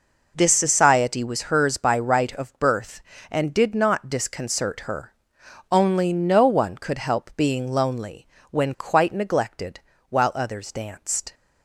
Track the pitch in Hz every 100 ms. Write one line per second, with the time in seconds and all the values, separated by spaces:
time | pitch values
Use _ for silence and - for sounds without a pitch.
0 | _ _ _ 156 - - 160 - 151 131
1 | 123 123 120 120 - 156 143 135 127 120
2 | 120 127 127 - 131 _ 143 107 110 -
3 | - - - 156 151 147 226 214 214 190
4 | 135 131 - - 120 - 107 - - 87
5 | - _ _ _ - - _ 185 190 185
6 | 180 175 175 190 262 180 104 92 - 139
7 | - 117 - - 147 131 127 131 131 123
8 | 107 - _ _ _ 151 139 131 - 160
9 | 170 196 202 156 110 - 90 - _ _
10 | _ 131 123 - 120 107 98 - 107 95
11 | - - - _ _ _